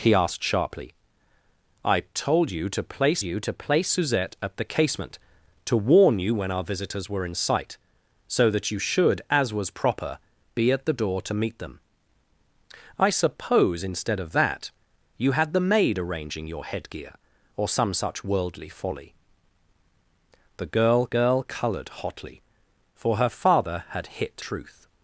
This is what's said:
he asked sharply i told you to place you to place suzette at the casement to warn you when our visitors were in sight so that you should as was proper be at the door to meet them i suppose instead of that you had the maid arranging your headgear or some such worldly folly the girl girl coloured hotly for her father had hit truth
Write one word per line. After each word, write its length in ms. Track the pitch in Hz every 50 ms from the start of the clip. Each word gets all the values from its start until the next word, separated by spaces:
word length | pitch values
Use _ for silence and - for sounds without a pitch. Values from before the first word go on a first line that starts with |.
he 140 | - 117 107
asked 280 | 95 87 82 - - -
sharply 520 | - - 95 82 - - - 65 - _ _ _ _ _ _ _ _ _ _ _ _ _ _ _ _ _ _ -
i 140 | 113 101 90 - _ _
told 340 | - - - 151 175 170 117
you 200 | 95 80 85 98
to 260 | - 110 90 _ -
place 260 | - 139 143 180 -
you 180 | - 87 85 107
to 240 | - - 98 - -
place 240 | - 143 160 190 -
suzette 480 | - - 170 139 120 95 92 - - _
at 160 | - 98 _ -
the 80 | 110
casement 520 | _ - - 160 147 - - 82 65 - - _ _ _ _ _ _ _ _ _
to 140 | - 123 113
warn 400 | 101 113 156 196 196 156 117 95
you 160 | 90 101 117
when 160 | 107 95 95
our 120 | 92 92
visitors 460 | 90 90 101 92 98 - - 101 92 -
were 160 | 101 98 92
in 100 | 87 87
sight 440 | - - - 127 87 - - - _ _ _ _ _ _ _ _ _ _
so 240 | _ - - 123 113
that 200 | 101 104 - -
you 80 | 107 98
should 440 | - - - 190 180 143 101 87 - _
as 240 | 147 147 139 117 107
was 240 | 104 98 - _ -
proper 400 | - 127 120 - - 73 69 - _ _ _ _ _ _ _
be 160 | 117 113 123
at 140 | 131 135 _
the 80 | -
door 300 | 127 117 110 98 92 95
to 180 | - - 107 104
meet 180 | 110 113 - -
them 220 | 87 71 62 - _ _ _ _ _ _ _ _ _ _ _ _ _ _ _ _ _ _ - - - - - -
i 100 | 185 208
suppose 760 | 185 - - 151 - - - - 247 233 143 98 85 82
instead 380 | 92 95 90 - - - 110 95
of 120 | 90 80
that 380 | - 147 151 92 67 - - - _ _ _ _ _ _ _ _ _
you 160 | - 123 135
had 220 | 131 143 160 151 160
the 140 | 185 180 185
maid 300 | 208 220 196 131 104 92
arranging 480 | 87 87 87 80 76 76 - 80 78
your 200 | 80 82 76 71
headgear 480 | - - 95 - - - 78 71 - - _ _ _ _ _ _ _ _
or 100 | - 104
some 280 | 101 - - 123 101 92
such 280 | - - 95 - -
worldly 460 | - 98 98 95 90 90 - - 80 78
folly 460 | - - - 95 76 69 69 - _ _ _ _ _ _ _ _ _ _ _ _ _ _ _ _ _ _ _ _ _ _ _ _ _ _ _ _ _ -
the 80 | 92
girl 400 | 80 - 113 113 113 117 120 123
girl 380 | - - 120 120 123 127 131
coloured 480 | 131 - - - - 117 98 76 62 - - -
hotly 440 | - 90 - - - 67 64 - _ _ _ _ _ _ _ _ _ _ _
for 220 | _ - 120 107
her 120 | 104 123 117
father 540 | - - - 185 175 135 101 90 85 87 - -
had 340 | - 92 85 - - - -
hit 180 | - _ - -
truth 460 | - 107 82 60 - - _ _ _ _ _